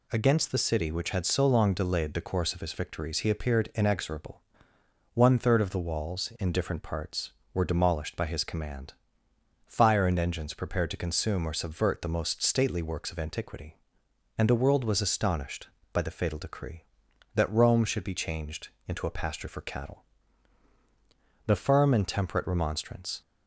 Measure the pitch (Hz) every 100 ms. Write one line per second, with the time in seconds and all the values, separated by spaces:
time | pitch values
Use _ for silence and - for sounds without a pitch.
0 | _ 117 131 156 - - - 113 80 82
1 | - 92 85 - 139 120 104 95 92 90
2 | 78 85 - 92 85 - 82 - 90 -
3 | 78 80 107 104 123 117 107 - 104 95
4 | - 78 - - _ _ _ _ _ _
5 | _ - 123 127 123 117 95 95 85 78
6 | 78 90 - - 92 87 - 82 - 78
7 | 78 - - _ _ 92 85 87 90 80
8 | 76 - 80 80 - 85 76 69 69 -
9 | _ _ _ _ _ _ _ - 113 107
10 | 92 90 85 82 78 - 87 92 85 -
11 | 87 - 113 98 82 80 85 78 107 -
12 | 82 85 82 - - - 131 87 80 80
13 | - - 80 - - - 78 _ _ _
14 | _ _ _ - 110 120 131 143 117 101
15 | 104 - 104 80 67 - - _ _ 90
16 | 80 - 85 78 85 - - 87 _ _
17 | _ _ _ 110 104 107 120 117 110 -
18 | 92 90 - 80 76 76 - _ - 87
19 | 85 - 80 - 78 - - - 69 -
20 | _ _ _ _ _ _ _ _ _ _
21 | _ _ _ _ - 104 - 139 143 120
22 | 95 - 95 92 85 87 78 78 - -
23 | - - _ _